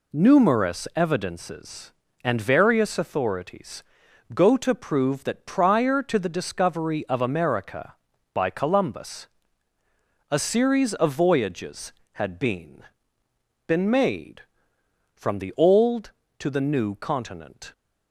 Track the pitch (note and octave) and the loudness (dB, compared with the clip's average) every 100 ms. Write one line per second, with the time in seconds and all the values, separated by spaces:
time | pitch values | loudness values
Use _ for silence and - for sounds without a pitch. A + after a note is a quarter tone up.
0 | _ C#3+ G#3 C#4+ G#3 A#2 F2+ F2 - - | _ 2 6 8 8 4 0 -2 -6 -2
1 | E3+ C#3 F#2+ E2+ - D#2 - - - _ | 0 0 -2 -8 -14 -16 -16 -20 -20 _
2 | _ _ B2 A#2+ G#2 C#3 G#3 A3+ G#3+ - | _ _ -2 -2 2 4 4 2 -2 -4
3 | E3 D#3 A#2 F#2 F2+ - - - _ _ | -4 -2 -2 -4 -8 -18 -18 -20 _ _
4 | _ _ _ A2+ F#3+ B3+ - A#3+ - C#3+ | _ _ _ 4 4 4 0 -4 -2 0
5 | C3 C3+ - - - - F3+ A3 B3+ C#4 | 0 -2 -6 -8 -8 0 2 2 0 -2
6 | C4 A3 F3 E3+ - - F3+ E3 D#3+ D#3 | -2 -4 -2 -6 -8 0 0 0 -4 -4
7 | - C3 B2 D3+ E3 G#2+ - E2+ - _ | -4 -2 0 0 0 -2 -4 -16 -16 _
8 | _ _ _ - F#2 - C#3+ G3 E3+ - | _ _ _ -2 -2 -2 0 0 0 -8
9 | - - - _ _ _ _ _ _ _ | -14 -16 -20 _ _ _ _ _ _ _
10 | _ _ _ D3 - A3+ C4 C4+ C4 F#3+ | _ _ _ -4 -2 0 2 2 0 0
11 | D#3 C3+ F3 D#3 G2+ F2+ D#2+ C#2+ - _ | -2 2 2 4 0 -6 -14 -14 -18 _
12 | _ - G2+ F2+ C3+ F2+ D#2+ - - _ | _ -8 -8 -2 -2 -4 -10 -20 -20 _
13 | _ _ _ _ _ _ - E3 G3+ B3+ | _ _ _ _ _ _ -2 0 2 2
14 | A3 F#2 - - - _ _ _ _ _ | 0 -2 -12 -20 -20 _ _ _ _ _
15 | _ _ A#2+ G2+ F#2+ - E3+ G3+ A#3+ A#3+ | _ _ -6 -4 -8 2 6 6 4 -2
16 | - _ _ _ D3+ C3+ C#3 C#3+ G#2+ G2+ | -12 _ _ _ -6 -2 0 0 -2 -6
17 | - B2 A2 F2+ D2 - - _ _ _ | -6 -6 -6 -14 -18 -20 -20 _ _ _
18 | _ | _